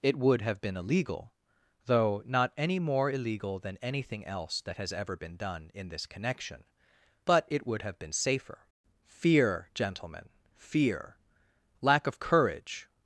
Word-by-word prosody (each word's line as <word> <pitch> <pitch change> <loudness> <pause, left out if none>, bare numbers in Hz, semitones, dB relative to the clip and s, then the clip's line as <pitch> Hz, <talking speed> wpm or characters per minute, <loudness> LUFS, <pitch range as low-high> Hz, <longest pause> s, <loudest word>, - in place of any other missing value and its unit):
It 140 +1 +4
would 130 -2 +5
have 105 -2 -2
been 100 -4 -4
illegal, 160 - -1 0.5
though 110 -4 +3
not 125 0 +2
any 170 +5 +1
more 140 -4 +2
illegal 110 -7 -4
than 95 0 -9
anything 125 -5 -5
else 95 -4 -4
that - - -9
has - - -4
ever - - -5
been 85 +2 -13
done 90 -5 -7
in 95 -2 -10
this 80 -2 -6
connection, - - -6 0.6
but 170 -3 +6
it 145 -3 -2
would 110 -2 -3
have 100 -3 -8
been 80 0 -12
safer. 130 +5 0 0.4
Fear, 165 -3 +3
gentlemen, 90 -4 -5 0.3
fear, 140 -8 0 0.7
lack 140 +2 +6
of - - -2
courage - - +2
115 Hz, 150 wpm, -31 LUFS, 95-140 Hz, 0.7 s, but